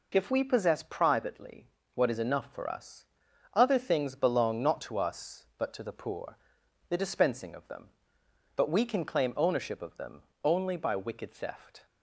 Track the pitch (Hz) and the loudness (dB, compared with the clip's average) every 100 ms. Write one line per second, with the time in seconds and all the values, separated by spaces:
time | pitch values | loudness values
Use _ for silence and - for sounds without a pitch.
0 | _ 190 185 262 269 240 180 - - - | _ 0 2 0 2 2 4 0 -4 2
1 | 165 123 - - - - - _ _ - | 4 4 0 -8 -18 -18 -20 _ _ 2
2 | 120 113 117 139 - - - - - - | 2 2 0 0 -2 -8 -6 -8 -12 -20
3 | _ _ _ _ _ 196 254 262 262 160 | _ _ _ _ _ 4 4 4 2 0
4 | 143 120 127 120 113 113 139 - - 104 | 0 2 4 4 2 2 2 0 -4 -2
5 | 87 - - - _ _ 113 - 107 - | -2 -2 -16 -18 _ _ -6 -4 -10 -8
6 | 120 90 - - _ _ _ _ _ 175 | -6 -6 -8 -16 _ _ _ _ _ -4
7 | 185 - 156 127 87 82 _ - - _ | -4 2 2 2 -10 -14 _ -16 -16 _
8 | _ _ _ _ _ - 139 170 240 196 | _ _ _ _ _ -2 0 0 0 -2
9 | - 151 127 123 170 165 - 101 85 - | -2 0 0 2 0 0 -4 -8 -8 -10
10 | 64 71 _ _ 147 180 185 180 - 98 | -12 -12 _ _ 0 0 -2 -4 -2 -2
11 | 104 - 98 - - - - - _ _ | -4 -8 -12 -8 -10 -10 -20 -20 _ _